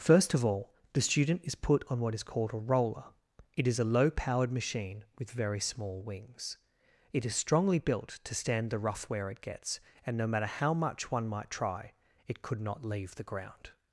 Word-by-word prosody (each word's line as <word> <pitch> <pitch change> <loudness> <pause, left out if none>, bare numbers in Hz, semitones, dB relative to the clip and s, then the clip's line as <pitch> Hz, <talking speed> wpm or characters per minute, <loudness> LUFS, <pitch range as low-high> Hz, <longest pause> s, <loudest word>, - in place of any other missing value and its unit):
First 175 +2 +8
of 145 -6 +4
all, 100 -2 0 0.2
the 140 - +4
student 150 - +4
is 145 -6 -3
put 145 +4 +3
on 130 -3 -1
what 115 -1 0
is 110 - -4
called 115 0 -2
a 110 0 -5
roller. 125 -3 +3 0.5
It 140 - +2
is 125 - +3
a 115 -2 +2
low 125 +5 +7
powered 125 -5 +1
machine 105 -4 -3
with 125 -5 -6
very 110 -4 -2
small 100 -2 -3
wings. 110 +4 -8 0.6
It 140 -3 +1
is 120 -3 -2
strongly 170 +8 +5
built 160 - -1
to - - -8
stand 115 -2 0
the 115 - 0
rough 105 -1 -3
wear 100 -4 -2
it - - -11
gets, - - -5 0.3
and 120 -2 -1
no 115 - +1
matter 110 -1 +1
how 145 +9 +1
much 165 -1 -1
one 120 -3 0
might 105 -1 -6
try - - -3 0.4
it - - -6
could 110 - -4
not 105 +1 -5
leave 100 -4 -5
the - - -9
ground. - - -9
115 Hz, 205 wpm, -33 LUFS, 105-130 Hz, 0.6 s, First